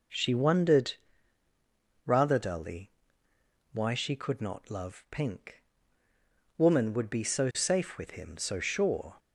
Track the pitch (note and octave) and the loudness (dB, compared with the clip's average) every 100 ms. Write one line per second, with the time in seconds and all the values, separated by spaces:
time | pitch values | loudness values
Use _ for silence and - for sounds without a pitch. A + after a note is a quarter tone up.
0 | _ - - B2 D3 F3 E3+ C#3+ B2+ - | _ -4 0 4 4 4 6 6 4 -12
1 | _ _ _ _ _ _ _ _ _ _ | _ _ _ _ _ _ _ _ _ _
2 | - B2+ D3 C3 G2+ E2+ E2 E2+ F#2+ _ | 2 4 4 2 0 -6 -8 -12 -14 _
3 | _ _ _ _ _ _ _ A2+ A2 A#2+ | _ _ _ _ _ _ _ -4 -2 -2
4 | - C#3 - A#2+ G#2 - - G2+ F#2 - | -4 -4 -4 -4 -6 -8 -10 -8 -8 -12
5 | _ - C#3+ F2 - - _ _ _ _ | _ -4 -4 -6 -16 -20 _ _ _ _
6 | _ _ _ _ _ - E3 D#3 A2 A2 | _ _ _ _ _ 4 4 6 2 -2
7 | A2+ A#2+ G#2+ - C3+ - - F#3 F3 - | -4 -4 -4 -2 -2 -2 -2 -2 -2 -10
8 | F2 - E2 E2 - F#2+ - - G3 G2 | -12 -12 -14 -10 -8 -6 -4 -2 0 -2
9 | - - _ | -8 -18 _